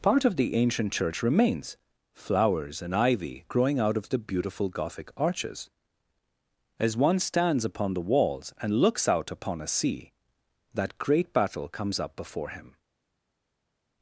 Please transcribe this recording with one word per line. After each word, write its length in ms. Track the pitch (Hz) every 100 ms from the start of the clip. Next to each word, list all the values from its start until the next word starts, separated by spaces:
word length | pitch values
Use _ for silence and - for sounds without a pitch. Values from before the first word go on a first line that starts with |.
Part 240 | 196 262
of 100 | 247
the 200 | 160 113
ancient 360 | 113 120 - 107
church 300 | - 85 -
remains, 560 | 117 165 233 82 - - _ _ _
flowers 680 | - - 98 110 87 71 76
and 140 | 87
ivy 500 | 92 123 117 78 65 -
growing 320 | 123 131 143
out 180 | 107 107
of 120 | -
the 80 | 127
beautiful 500 | 107 92 92 - 98
gothic 440 | 90 82 - -
arches. 540 | - 160 180 110 104 - _ _ _ _ _ _ _ _ _ _ _
As 180 | 117 110
one 220 | 147 190
stands 440 | - 175 175 139
upon 300 | 110 - 98
the 80 | 90
walls 500 | 87 139 92 69 - -
and 220 | 107 107
looks 260 | 196 226 -
out 220 | 87 -
upon 320 | 90 - 82
a 60 | 78
sea, 440 | - 143 69 - _ _ _ _ _ _
that 240 | 113 98 -
great 360 | - 151 180
battle 340 | 127 98 - 73
comes 340 | - 101 92
up 160 | 78 -
before 320 | 82 85 73
him. 280 | - 62 _ _ _ _ _ _ _ _ _ _ _ _ _